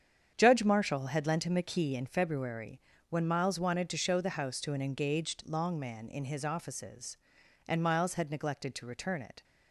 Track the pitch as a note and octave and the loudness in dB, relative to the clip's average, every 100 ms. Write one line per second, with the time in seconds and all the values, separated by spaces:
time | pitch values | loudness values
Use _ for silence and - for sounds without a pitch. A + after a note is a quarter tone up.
0 | _ _ _ - A3+ B3 G#3 D3 - C#3 | _ _ _ 6 8 8 6 4 2 -2
1 | C3+ D#3 D3 D#3+ E3+ F3+ F3 - D3+ B2+ | 0 0 2 2 2 0 0 0 0 -2
2 | C3 - F3+ C#3+ B2+ A2+ A2 - _ _ | -2 0 0 0 -4 -6 -10 -14 _ _
3 | _ E3+ E3 E3+ F#3 E3 F3+ F3 F3 D#3 | _ -2 2 2 2 2 0 0 -2 -2
4 | - F3+ F3+ E3 C3+ - - C#3+ C3+ C3+ | 2 2 0 -2 -4 -4 -4 -2 -2 0
5 | C#3+ D3+ D#3 - - D#3+ E3+ E3 C3 A2 | 0 0 -2 -8 -4 -2 -2 -2 -6 -8
6 | A2+ - C3+ D3 D3 E3 D3 - G#2 A2+ | -8 -6 -4 -4 -2 -4 -6 -10 -12 -12
7 | - - _ _ - _ - E3 E3 D#3+ | -14 -14 _ _ -20 _ -2 0 2 2
8 | F3+ - D#3 D3 D3+ C3+ C#3+ - A#2+ A#2+ | 0 -2 -4 -2 -4 -4 -6 -8 -10 -8
9 | F#3 F3 A2+ - _ _ _ | -4 -4 -8 -16 _ _ _